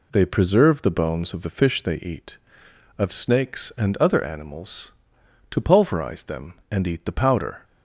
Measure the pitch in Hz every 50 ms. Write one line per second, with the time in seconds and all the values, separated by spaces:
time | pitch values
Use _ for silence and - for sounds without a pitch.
0 | _ _ - 104 92 - - - 95 87 95 110 139 160 156 139 - 98 82 -
1 | 82 80 82 82 85 - - 82 87 85 - - 139 135 - - - 92 80 -
2 | - 90 80 - _ - - _ _ _ _ - - - _ _ _ _ _ -
3 | 101 92 - - - - 120 131 135 131 - - - - - - 110 98 98 -
4 | 156 185 202 - - 76 80 76 76 76 71 80 90 - - - - - _ _
5 | _ _ _ _ _ _ _ _ _ _ - 127 113 - - 208 202 - - 85
6 | 71 58 - - - - 80 65 69 82 - _ _ _ 104 101 90 87 85 -
7 | _ 107 - - 127 135 131 104 73 52 - - _ _ _ _